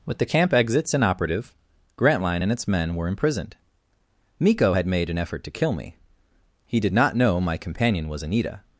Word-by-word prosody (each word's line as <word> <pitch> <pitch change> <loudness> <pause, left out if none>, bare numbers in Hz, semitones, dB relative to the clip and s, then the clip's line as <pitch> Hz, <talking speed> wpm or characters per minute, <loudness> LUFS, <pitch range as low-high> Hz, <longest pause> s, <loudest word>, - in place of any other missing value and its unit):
With - - -6
the - - +1
camp 175 +4 +2
exits 125 +7 +3
inoperative, 115 -11 0 0.4
Grantline 90 -1 +2
and 95 +4 0
its 120 - -3
men 85 -4 -1
were 85 0 -4
imprisoned. 145 +12 -2 0.8
Miko 195 - +4
had 90 -1 +1
made 90 -2 -1
an 85 - -4
effort 85 0 -5
to - - -10
kill - - -1
me. - - -10 0.7
He 115 - 0
did 100 -4 -1
not 120 +3 +3
know 115 -8 +3
my 85 -3 -1
companion 90 -1 -1
was 75 -1 -7
Anita. 105 +5 -3
95 Hz, 185 wpm, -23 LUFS, 85-120 Hz, 0.8 s, Miko